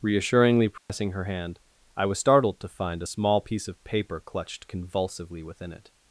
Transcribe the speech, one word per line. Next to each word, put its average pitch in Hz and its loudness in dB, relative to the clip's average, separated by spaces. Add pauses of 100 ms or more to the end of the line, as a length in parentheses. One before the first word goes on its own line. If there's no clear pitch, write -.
Reassuringly 117 4
pressing - -6
her 92 -6
hand, 90 -6 (360)
I 95 0
was 98 -2
startled 135 4
to 98 -10
find 87 -4
a 87 -8
small 104 2
piece - -6
of - -14
paper 101 -4
clutched - -10
convulsively 90 -6
within 82 -14
it. - -20 (200)